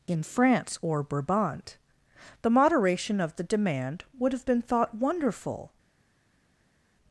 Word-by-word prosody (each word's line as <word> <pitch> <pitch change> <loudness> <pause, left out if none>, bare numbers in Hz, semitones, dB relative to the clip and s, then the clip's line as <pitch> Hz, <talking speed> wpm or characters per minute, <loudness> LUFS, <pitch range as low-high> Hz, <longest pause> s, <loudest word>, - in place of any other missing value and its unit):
In 170 -3 -2
France 250 +6 +2
or 155 -3 -1
Brabant 145 +9 -2 0.7
the 230 - +1
moderation 220 - +4
of 165 -1 -3
the 185 - -6
demand 170 -7 -2
would 260 +1 +1
have 260 0 -6
been 245 -2 +2
thought 235 -1 0
wonderful. 270 - -3
215 Hz, 120 wpm, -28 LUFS, 170-250 Hz, 0.7 s, moderation